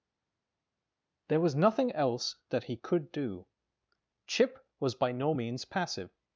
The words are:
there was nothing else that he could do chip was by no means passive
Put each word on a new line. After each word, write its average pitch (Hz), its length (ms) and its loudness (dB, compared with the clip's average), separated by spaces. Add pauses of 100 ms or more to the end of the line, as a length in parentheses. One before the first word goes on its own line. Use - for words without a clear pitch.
(1300)
there 151 120 4
was 165 140 2
nothing 220 380 4
else 127 560 -2
that 123 140 -2
he 123 140 -6
could 160 360 -2
do 107 360 -6 (800)
chip - 380 0 (140)
was 131 160 0
by 123 160 0
no 139 240 0
means 123 320 -4
passive 160 460 -6 (240)